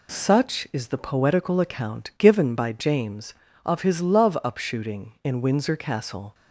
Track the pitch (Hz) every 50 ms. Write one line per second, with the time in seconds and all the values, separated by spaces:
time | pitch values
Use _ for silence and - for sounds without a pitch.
0 | _ - - - - - 196 226 262 - - - - - - 139 120 - - 127
1 | - - 143 131 131 139 180 180 - - 180 180 175 - - - 120 107 110 117
2 | - - _ _ - 208 214 208 160 123 117 117 117 117 113 113 - 151 151 139
3 | 117 107 104 104 - - - _ _ _ _ _ _ - 170 165 - 190 180 165
4 | 175 175 196 214 233 214 165 - - 127 - - - - - 113 107 110 104 101
5 | - 110 - _ _ 143 127 120 123 135 135 147 139 - 156 156 - - 120 110
6 | - - - 95 101 101 - _ _ _